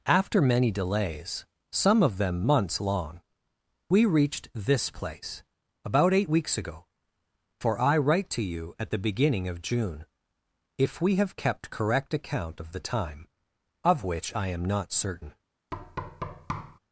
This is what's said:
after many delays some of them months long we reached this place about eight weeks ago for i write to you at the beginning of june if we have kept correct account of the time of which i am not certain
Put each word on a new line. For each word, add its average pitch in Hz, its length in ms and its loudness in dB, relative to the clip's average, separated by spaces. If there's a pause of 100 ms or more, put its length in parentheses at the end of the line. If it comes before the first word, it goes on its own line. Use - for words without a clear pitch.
after 180 340 4
many 123 300 6
delays 92 720 -2 (260)
some 214 300 4
of 113 160 4
them 92 300 2
months 120 340 2
long 87 400 -2 (720)
we 214 160 6
reached 151 480 2
this 117 360 0
place - 540 -10 (400)
about 151 300 2
eight 190 160 2
weeks 156 280 2
ago 82 300 -8 (720)
for 107 220 0
i 143 180 4
write 156 340 2
to 120 100 -2
you 85 360 -4
at 113 140 -4
the 104 80 -2
beginning 104 480 0
of 87 120 -6
june 92 460 -4 (720)
if 135 240 0
we 190 140 2
have 196 200 0
kept - 360 -4
correct 113 420 0
account 92 480 -6
of 82 140 -10
the - 60 -6
time 78 500 -6 (560)
of 165 180 2
which 85 320 -4
i 98 120 -2
am 87 180 -2
not 101 260 -2
certain 87 440 -6 (1600)